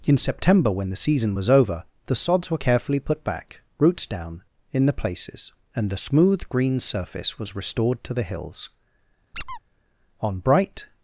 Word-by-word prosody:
In 145 -1 +5
September, 180 - +3
when 95 0 -4
the 95 - -6
season 115 -3 +2
was 100 +4 -2
over, 105 -11 +4 0.2
the 130 - -1
sods 175 +6 +3
were 160 - -1
carefully 140 0 0
put 155 +2 -4
back, - - -8 0.2
roots 170 +4 +4
down, 85 +1 -10 0.3
in 135 0 +1
the 145 - +3
places, 90 - -5 0.2
and 105 -3 -2
the 95 - -5
smooth 175 - +4
green 130 0 0
surface 100 -6 -2
was 100 -2 0
restored 115 +5 +1
to - - -5
the 125 -1 -2
hills." - - -10 1.5
On 105 -4 -4
bright 195 - +1
125 Hz, 165 wpm, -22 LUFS, 100-150 Hz, 1.5 s, In